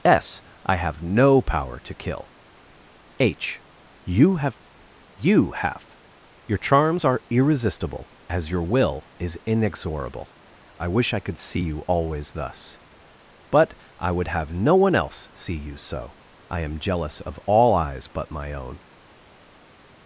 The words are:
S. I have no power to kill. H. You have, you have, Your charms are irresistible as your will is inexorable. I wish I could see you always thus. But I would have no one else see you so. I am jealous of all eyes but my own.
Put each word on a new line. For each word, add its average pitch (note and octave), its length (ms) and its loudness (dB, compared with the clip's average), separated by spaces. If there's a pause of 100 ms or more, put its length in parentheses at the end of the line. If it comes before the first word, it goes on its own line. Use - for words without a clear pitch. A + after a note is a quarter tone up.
S. - 360 2 (240)
I F#2+ 100 2
have E2 260 -4
no B2+ 400 4
power C2+ 380 -4
to - 140 -14
kill. - 380 -10 (880)
H. - 420 0 (440)
You C#3 320 6
have, C#3 200 -4 (580)
you C#3+ 360 4
have, - 460 -8 (500)
Your G#2 100 0
charms D#3 480 2
are B2+ 240 2
irresistible A#2+ 800 0 (200)
as E2+ 200 -4
your F2+ 140 -2
will F2 560 0
is F2 260 -6
inexorable. D#2+ 920 -2 (420)
I F2 100 -4
wish A#2 260 0
I G#2 60 -2
could F2 180 -6
see - 220 -4
you D#2 220 -2
always D#2+ 500 -4
thus. - 480 -8 (720)
But D3+ 240 4 (240)
I F2+ 120 -2
would F2 160 -2
have D#2+ 260 -4
no A2 220 4
one F#3+ 200 4
else - 380 -4
see - 240 -6
you D2 200 -10
so. C2+ 380 -10 (340)
I F2 120 -4
am D#2 180 -6
jealous F2 420 -2
of D2+ 240 -10
all A2 280 4
eyes C#2+ 340 -2
but - 240 -8
my D2 220 -8
own. B1+ 280 -12 (1200)